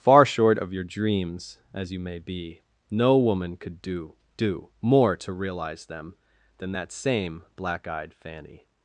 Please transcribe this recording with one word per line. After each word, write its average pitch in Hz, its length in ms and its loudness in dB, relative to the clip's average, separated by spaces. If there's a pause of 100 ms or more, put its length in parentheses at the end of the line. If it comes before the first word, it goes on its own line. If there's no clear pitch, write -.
Far 139 240 8
short 110 320 4
of 92 160 -6
your 92 120 -6
dreams 92 720 -4 (160)
as 95 180 -8
you 92 80 -8
may 87 200 -10
be, 85 420 -12 (300)
no 123 260 4
woman 92 400 2
could 87 240 -14
do 87 320 -8 (240)
do 95 320 -2 (100)
more 113 380 4
to - 160 -10
realize 90 540 -8
them 82 260 -14 (460)
than 95 120 -8
that 92 200 -8
same 92 520 -4 (120)
black 87 320 -6
eyed 78 260 -8
Fanny. 78 520 -18 (180)